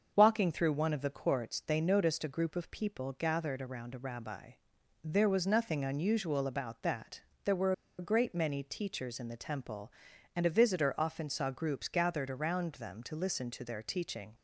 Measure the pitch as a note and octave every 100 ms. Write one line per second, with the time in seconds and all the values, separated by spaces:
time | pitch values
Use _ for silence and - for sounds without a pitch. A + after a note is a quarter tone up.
0 | _ - G#3+ A3 F#3 - E3 C#3+ D#3+ D3
1 | C#3 - F3 C3+ A2+ - - D#3 E3 G3+
2 | E3+ - D3 D3 E3 F3 - - G#3 -
3 | C3 C3 E3 E3 D#3+ C3 C3 B2 A#2+ B2
4 | C3 A#2+ A2+ G2+ G#2+ - _ _ _ _
5 | D#3 F3+ G#3 F#3+ F3 A3 A3+ D3 C3+ C#3
6 | F#3 A3+ E3+ C#3+ C3+ C3 A#2+ A2+ F3 A#2
7 | - - _ _ - F#3 F#3+ F#3 _ -
8 | F3 A3 G#3+ F3 D#3 C#3 C#3 - G3+ -
9 | B2+ A#2 A#2+ A#2 - C#3+ B2 G#2+ G#2 -
10 | - - _ - E3+ E3 A#3 F3+ C#3 -
11 | D#3+ - D3+ - C3+ C3 D#3+ C#3 - E3+
12 | F3 D#3+ C3+ C3 D#3 F3+ F3 C3+ A2 G2
13 | - D#3 F#3 - B2 - B2 A2 - F#3
14 | E3+ A2 G2+ A2